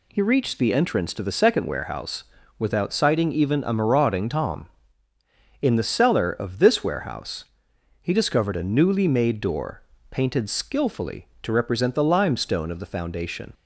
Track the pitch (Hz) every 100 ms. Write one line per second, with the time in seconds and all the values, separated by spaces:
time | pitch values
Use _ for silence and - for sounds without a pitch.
0 | _ - 202 262 - - 120 107 170 104
1 | 85 - 98 - - 226 82 69 73 76
2 | - - - - _ _ 110 110 101 -
3 | 147 160 165 151 143 147 - 110 110 139
4 | 135 92 110 151 131 78 - _ _ _
5 | _ _ _ _ _ _ 139 117 110 -
6 | 247 156 87 - 98 92 196 - 92 67
7 | - 53 - - - _ _ _ _ _
8 | - 185 - 123 101 87 90 117 180 196
9 | 185 127 117 107 101 76 55 - _ -
10 | - - 131 131 107 - - 277 277 -
11 | 85 - - - - 113 - 113 123 127
12 | 151 180 196 120 - 92 80 85 95 92
13 | 85 85 85 - - -